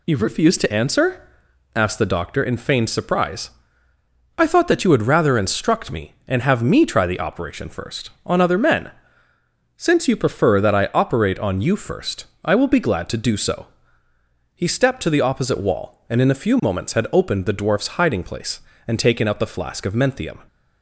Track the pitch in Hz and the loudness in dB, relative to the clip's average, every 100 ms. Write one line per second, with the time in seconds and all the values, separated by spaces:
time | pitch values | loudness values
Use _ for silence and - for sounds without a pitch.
0 | - 139 214 - 160 - - 104 120 - | -2 0 0 2 2 4 0 0 0 2
1 | 349 370 - _ _ _ _ 113 110 - | 0 -2 -20 _ _ _ _ -2 -2 0
2 | 101 92 87 135 127 117 - 131 113 - | 0 0 -2 -4 -2 -4 0 0 0 -4
3 | - 196 78 87 - _ _ _ _ _ | -2 -2 -2 -6 -14 _ _ _ _ _
4 | _ _ _ - 320 359 339 170 190 135 | _ _ _ 0 2 4 2 0 4 4
5 | 107 160 156 120 95 - - 226 - 80 | 4 2 2 2 0 -2 -2 -2 -4 -12
6 | 73 _ - 127 135 123 117 247 330 - | -12 _ -4 -2 2 2 4 4 4 2
7 | 90 90 80 - 76 - - - - - | 2 -2 -4 -6 -10 -10 -12 -12 -14 -14
8 | - _ - 180 180 180 302 92 - - | -16 _ -2 2 4 4 2 0 -4 -20
9 | _ _ _ _ _ _ _ _ - 339 | _ _ _ _ _ _ _ _ 0 2
10 | 302 220 156 - 127 101 104 101 101 156 | 2 0 -2 2 4 4 4 2 0 0
11 | 202 120 101 92 104 95 127 208 - - | 0 0 0 0 -4 -2 -2 -2 -6 -12
12 | - - - _ - 202 269 262 131 85 | -10 -12 -18 _ 0 2 4 2 2 -2
13 | 85 113 117 104 - - - _ _ _ | -2 -2 -2 -2 -4 -6 -12 _ _ _
14 | _ _ _ _ _ _ 175 - 254 254 | _ _ _ _ _ _ -6 2 0 0
15 | 170 147 120 135 123 - 98 64 - _ | 0 0 0 -2 -4 -2 -2 -4 -8 _
16 | _ 117 131 135 208 262 120 90 - 113 | _ 2 2 2 0 0 0 -4 -4 -4
17 | 113 175 185 101 95 101 101 104 - - | 0 0 2 -2 -2 -2 0 -2 -2 -2
18 | 175 101 82 - - - - _ - 117 | 0 0 -6 -10 -10 -12 -16 _ -6 0
19 | 123 117 107 104 110 - 69 - - 107 | 2 2 -2 0 -4 -6 -8 -6 -4 -2
20 | 135 - 78 - - _ _ _ | -2 -2 -12 -12 -20 _ _ _